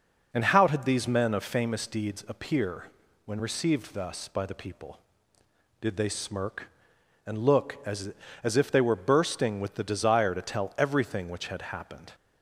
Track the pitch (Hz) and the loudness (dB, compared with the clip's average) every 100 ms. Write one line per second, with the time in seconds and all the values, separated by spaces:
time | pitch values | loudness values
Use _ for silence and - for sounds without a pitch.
0 | _ _ _ 123 113 196 180 147 123 127 | _ _ _ 0 6 8 8 4 2 2
1 | 113 120 117 104 - 127 117 110 - 113 | 4 4 4 2 0 -2 0 -4 -4 -4
2 | 104 98 - - - 151 95 82 - _ | -4 -6 -12 -12 -2 0 0 -4 -14 _
3 | _ _ - 107 110 - 170 143 - 104 | _ _ -10 -6 -4 -2 0 0 -2 -8
4 | 90 - - 101 95 - 98 - 71 - | -8 -8 -6 -6 -4 -8 -12 -12 -16 -18
5 | _ _ _ _ _ _ _ _ 113 95 | _ _ _ _ _ _ _ _ -6 -2
6 | 107 - - 98 98 - - _ _ _ | -4 -4 -6 -6 -6 -8 -16 _ _ _
7 | _ _ - 107 123 143 - - 104 101 | _ _ -8 0 4 4 2 -10 -8 -6
8 | 98 - - - 120 113 139 139 120 104 | -8 -12 -20 -4 0 2 4 4 4 2
9 | 92 143 170 - 120 101 98 - 101 101 | 4 4 4 0 -2 -2 -6 -6 -4 0
10 | 110 113 104 90 - 113 98 - 139 139 | 4 4 2 -2 -4 -4 -4 0 2 2
11 | 123 104 87 87 - 92 - 87 - 76 | 0 -4 -6 -8 -8 -8 -8 -10 -10 -16
12 | 85 - _ _ | -18 -20 _ _